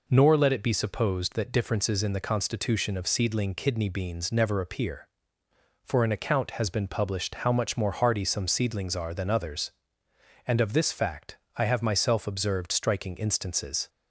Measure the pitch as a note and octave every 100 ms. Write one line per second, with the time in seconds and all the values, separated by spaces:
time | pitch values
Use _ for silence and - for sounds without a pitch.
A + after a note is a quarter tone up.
0 | _ B2+ C#3+ D#3 C#3+ B2+ A#2 G#2+ G#2 -
1 | A2 F#2 F2 - G#2 B2 - A2 - G2+
2 | G#2 G2 - G#2+ - A2 - A2 - F#2+
3 | F2+ - A#2 A2 G2 F#2 C#3+ A#2 G#2 F#2
4 | F2+ E2+ E2+ A2+ A2 G#2 F2+ - G#2 C#2+
5 | - _ _ _ _ _ _ _ - C3
6 | A2+ G#2+ - C#3+ A#2+ - G#2+ A2 G2 -
7 | G2+ F2+ - - B2 B2 A#2 - G#2 -
8 | A#2+ G#2+ F#2+ A2 F#2 - B2 G#2+ F#2 F2+
9 | E2 F2 F#2 A2 E2 D2 - _ _ _
10 | _ _ _ - - A#2 G#2+ B2+ E3 -
11 | G2 D2+ - - _ - A2 B2 A2 G2+
12 | - A2+ - G2 G#2 F#2+ E2+ - - G2+
13 | F#2+ F2 G#2+ - F#2 - C#2+ - - _
14 | _